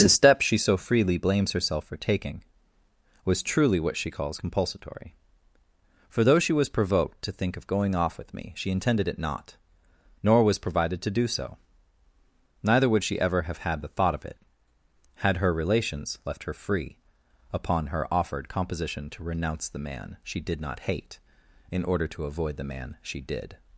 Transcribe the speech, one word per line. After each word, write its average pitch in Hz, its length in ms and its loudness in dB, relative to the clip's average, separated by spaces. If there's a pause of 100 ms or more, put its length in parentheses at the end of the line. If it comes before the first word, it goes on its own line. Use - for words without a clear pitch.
'The 104 80 6
step 135 320 8
she - 160 2
so 101 200 2
freely 92 420 2
blames 95 320 0
herself 80 340 -2
for - 120 -12
taking, - 460 -4 (800)
was 92 200 0
truly 123 360 2
what 80 160 -2
she - 140 -6
calls 76 300 -6
compulsatory: - 800 -6 (920)
for 117 140 2
though 139 160 8
she 170 140 2
was 147 160 2
provoked 92 520 2
to 95 120 -8
think 92 240 -4
of - 100 -14
going 98 300 0
off 85 200 0
with - 160 -14
me, - 220 -10
she - 160 -4
intended 98 380 2
it - 100 -6
not, - 380 -6 (680)
nor 113 220 6
was 104 120 4
provided 85 460 0
to 107 80 -2
do 117 160 0
so: - 320 -8 (1040)
neither 123 260 4
would 107 140 4
she - 180 -2
ever 87 220 2
have 82 160 -6
had 80 220 -2
the 73 100 -10
thought 87 240 2
of - 100 -10
it, - 140 -14 (760)
had 95 240 0
her 90 140 2
relations 80 720 -2
left - 200 -8
her 78 80 -6
free, - 480 -4 (520)
upon 80 360 0
her 78 240 -2
offered 76 340 -2
composition 80 640 -4
to - 140 -14
renounce 82 440 -4
the 71 120 -10
man 67 420 -10
she - 160 -8
did 80 220 -4
not 71 260 -8
hate, - 320 -6 (540)
in 90 100 -2
order 82 240 0
to - 160 -8
avoid 73 340 -4
the 69 140 -8
man 65 320 -10
she - 160 -10
did. 65 400 -8 (180)